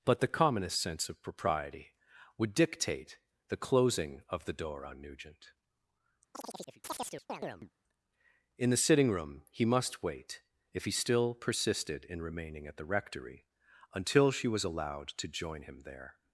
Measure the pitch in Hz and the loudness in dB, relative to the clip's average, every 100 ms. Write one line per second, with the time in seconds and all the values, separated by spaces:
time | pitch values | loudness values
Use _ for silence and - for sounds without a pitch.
0 | - 117 127 - 160 110 90 - 92 80 | 4 4 2 4 4 4 -2 -2 -4 -4
1 | - 82 - - 95 78 71 76 - _ | -6 -6 -12 -2 0 0 -2 -12 -18 _
2 | _ - - - 110 104 160 - - 71 | _ -20 -20 -2 0 4 4 2 -2 -2
3 | - - _ _ _ 101 - 127 127 - | -6 -20 _ _ _ -6 4 6 6 2
4 | 78 69 - 92 - 78 80 71 67 67 | -4 -6 -8 -6 -6 -6 -6 -6 -10 -12
5 | 71 69 76 76 - _ _ _ _ _ | -14 -14 -16 -18 -20 _ _ _ _ _
6 | _ _ _ - - - - - - - | _ _ _ -12 -12 -10 -12 -12 -10 -6
7 | - 156 - - 151 92 - _ _ _ | -6 -8 -10 -8 -8 -8 -16 _ _ _
8 | _ _ _ _ _ - 123 123 - 156 | _ _ _ _ _ 0 2 4 6 8
9 | 131 92 76 71 _ - 117 127 127 - | 8 4 -2 -10 _ 0 4 4 2 -4
10 | 87 67 - - _ _ _ 92 - - | -6 -6 -12 -16 _ _ _ -6 -2 -2
11 | - 120 120 120 - 113 - 101 - 73 | 2 4 4 0 -2 0 0 0 -2 -8
12 | - 87 82 85 80 78 73 - 78 101 | -6 -8 -6 -6 -8 -10 -12 -12 -2 -2
13 | - - 64 67 _ _ _ - - 101 | -2 -12 -12 -16 _ _ _ -20 -10 -6
14 | 92 143 139 127 123 107 92 82 76 73 | 2 4 4 2 -2 -2 -2 -4 -6 -8
15 | 69 - 82 - 82 78 71 67 67 65 | -10 -10 -8 -8 -8 -8 -12 -16 -16 -14
16 | 65 _ _ | -16 _ _